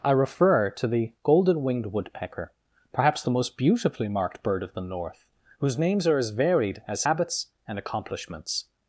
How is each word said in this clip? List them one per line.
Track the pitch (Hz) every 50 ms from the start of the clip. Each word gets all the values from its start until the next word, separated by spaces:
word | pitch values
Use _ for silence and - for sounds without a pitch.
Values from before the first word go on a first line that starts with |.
| -
I | 143
refer | 139 131 135 - - - 170 190 175 120 104 98
to | - - -
the | 113 120 117 113 110 _ _
golden | _ 151 151 180 190 185 175 156
winged | 135 131 123 123 110
woodpecker, | 104 95 104 92 - _ - 95 - - - 85 - _ _ _ _ _ _ _ _
perhaps | - - 131 151 151 -
the | - 131
most | 123 123 123 - _
beautifully | - 123 151 233 233 - - - - 117
marked | 104 101 101 92 90 - -
bird | - 110 98 92 95
of | 92 _
the | 92
North, | 92 90 92 87 85 82 - _ _ _ _ _ _ _ - _
whose | 139 139 123
names | 131 165 180 202 208 165
are | 165 151
as | 139 123 107
varied | 104 107 139 170 185 156 113 98 95 - -
as | - 107 101
habits | - 143 160 160 175 - - - - _ _ _ _
and | - 104
accomplishments. | 101 - - - 110 - - - - - - 87 78 85 - - - - _ _ _ _